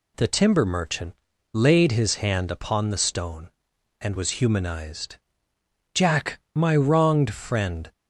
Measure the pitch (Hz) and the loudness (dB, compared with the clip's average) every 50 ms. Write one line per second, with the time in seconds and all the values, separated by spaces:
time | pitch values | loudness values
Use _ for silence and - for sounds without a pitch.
0 | _ _ _ - 120 - - - 196 214 214 165 117 92 90 87 82 - - - | _ _ _ -4 -2 -2 2 2 2 4 4 2 2 0 -2 -4 -6 -6 -8 -10
1 | 90 85 - _ _ _ _ _ _ _ - 110 117 139 165 170 170 151 110 117 | -10 -12 -12 _ _ _ _ _ _ _ -2 2 4 4 6 6 4 2 2 0
2 | 113 98 - - - 104 98 92 90 87 87 - - - 110 107 107 107 101 92 | 0 0 -2 -2 -2 -2 0 -2 -2 -4 -6 -8 -4 -2 -2 0 0 -2 -2 -2
3 | - - - 95 87 85 82 80 82 - _ _ _ _ _ _ _ _ _ _ | -4 -4 -4 -6 -8 -8 -10 -12 -16 -18 _ _ _ _ _ _ _ _ _ _
4 | - 104 98 95 90 - - - 131 117 107 98 90 87 82 82 78 78 80 - | -6 -6 -4 -4 -4 -6 -2 0 2 2 2 2 0 -4 -6 -8 -10 -12 -12 -12
5 | - - - _ _ _ _ _ _ _ _ _ _ _ _ _ _ _ _ - | -14 -14 -16 _ _ _ _ _ _ _ _ _ _ _ _ _ _ _ _ 2
6 | 185 170 156 143 - - - _ _ _ _ 151 165 165 156 151 135 139 156 160 | 2 2 2 0 -2 -4 -12 _ _ _ _ 0 0 2 4 4 4 4 4 4
7 | 160 160 156 151 139 110 104 - - - 123 110 101 92 85 82 80 - _ _ | 4 4 4 2 2 0 -2 -10 -8 -4 -2 -2 -2 -2 -4 -6 -10 -14 _ _
8 | _ | _